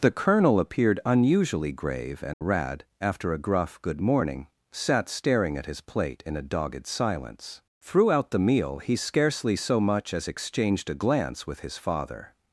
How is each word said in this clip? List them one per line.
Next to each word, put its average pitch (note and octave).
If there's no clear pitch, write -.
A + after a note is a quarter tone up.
The B2+
Colonel F#3
appeared G#2+
unusually B2
grave, C2+
and D2+
Rad, D2
after F#2+
a D#2+
gruff F2+
"good D#2
morning," D#2+
sat B2+
staring G2+
at C#2
his D2
plate D2
in D#2
a D2
dogged C#2+
silence. D#2
Throughout F3+
the G2
meal F#2
he -
scarcely C#3+
so A#2
much G2+
as E2+
exchanged G2+
a D#2
glance F2+
with D2
his -
father. C#2